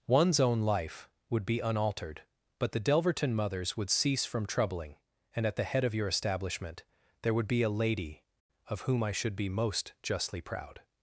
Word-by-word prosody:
One's 150 +5 +6
own 120 -4 +4
life 105 -7 -1 0.2
would 115 -4 0
be 115 +3 +1
unaltered, 105 -9 -2 0.4
but - - 0
the 115 - -1
Delverton 150 - +3
mothers 100 -4 -1
would 105 -3 -3
cease 135 +5 +4
from 115 -3 -3
troubling, 85 -8 -2 0.4
and 115 - 0
at 105 - 0
the - - 0
head 130 -1 0
of 120 -3 +1
your 105 -2 0
establishment 95 -1 -2 0.4
there 115 - +2
would 115 -1 +1
be 120 +3 +2
a 110 - +3
lady 105 -7 -2 0.4
of - - -5
whom 125 -3 +1
I 105 - -1
should 100 +1 -1
be 100 -1 -2
most 110 0 -1
justly - - -2
proud. - - -9
110 Hz, 185 wpm, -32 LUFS, 100-120 Hz, 0.4 s, One's